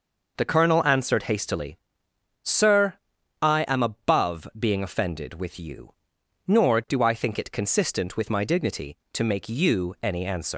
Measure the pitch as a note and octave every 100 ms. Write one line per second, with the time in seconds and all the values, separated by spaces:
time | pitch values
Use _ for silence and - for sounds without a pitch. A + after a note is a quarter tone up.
0 | _ _ _ - - D#3+ E3 E3 D3 C3+
1 | - A2+ - G#2 - F2 D2 E2 _ _
2 | _ _ _ _ - - G#3+ G3+ G3+ -
3 | _ _ _ _ D3+ D#3 - C3 A#2 G#2+
4 | - D#3 F2+ E2+ - A2 A2 G2 F#2+ -
5 | F#2 D#2+ C#2 D#2+ F2+ - D#2+ A#1 A1+ _
6 | _ _ _ _ - A3 D3+ A2+ - C3
7 | A#2 A#2 A#2 G#2 - - G#2 - F3+ -
8 | F2+ - A2 G#2 G#2+ F3 G#2+ - C#2+ -
9 | _ - A#2 G2+ - A#2+ F3 G#2 F2+ -
10 | A2 F2 F2+ F2+ E2